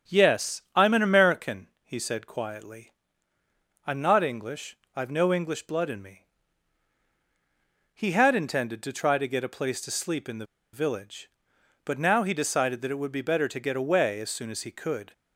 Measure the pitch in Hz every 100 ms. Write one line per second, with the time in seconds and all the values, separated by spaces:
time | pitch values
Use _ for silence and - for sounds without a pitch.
0 | _ 190 185 110 - - _ - 208 226
1 | 208 196 185 160 - 98 92 _ _ 120
2 | - 113 - - 107 107 107 113 113 _
3 | _ _ _ _ _ _ _ _ - 139
4 | 156 208 156 117 107 147 - - _ -
5 | 127 147 180 180 160 156 - 160 170 107
6 | 95 95 _ _ _ _ _ _ _ _
7 | _ _ _ _ _ _ _ _ _ _
8 | 214 170 269 247 147 139 120 113 139 123
9 | 151 143 139 131 123 - 135 123 - -
10 | - 156 - 113 107 _ _ 120 151 107
11 | 101 - - _ _ _ _ _ - 139
12 | 165 220 196 160 139 147 131 123 127 139
13 | 143 135 127 160 143 135 131 131 135 180
14 | 123 104 110 - 113 110 120 - 160 123
15 | 98 _ _